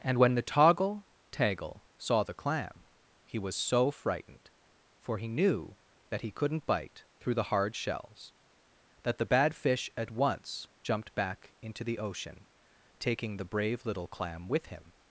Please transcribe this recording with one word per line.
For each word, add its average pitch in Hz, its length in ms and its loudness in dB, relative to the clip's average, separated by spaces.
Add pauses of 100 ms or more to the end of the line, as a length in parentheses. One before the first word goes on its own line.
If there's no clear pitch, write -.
And 131 160 2
when 123 160 8
the 120 80 2
toggle 175 640 4 (280)
taggle 87 500 -2 (160)
saw 113 260 2
the - 100 -4
clam - 520 -4 (380)
he - 160 -6
was 95 160 -4
so 127 360 2
frightened - 580 -6 (500)
(for 110 200 -4
he 113 80 -6
knew 113 500 0 (320)
that 104 120 -4
he 107 100 -6
couldn't 143 340 -2
bite - 400 -4 (140)
through 120 160 0
the 107 160 0
hard 104 240 2
shells) - 580 -8 (680)
that 120 160 -2
the 113 80 0
bad - 280 4
fish - 400 0
at 113 140 -4
once 117 560 -2 (160)
jumped 107 320 -2
back 95 480 -4
into 110 220 -10
the 117 160 -4
ocean, 101 480 -8 (520)
taking 110 380 -2
the 95 80 -4
brave 107 400 0
little 95 220 -2
clam 85 400 -6
with 139 200 0
him. - 260 -14 (160)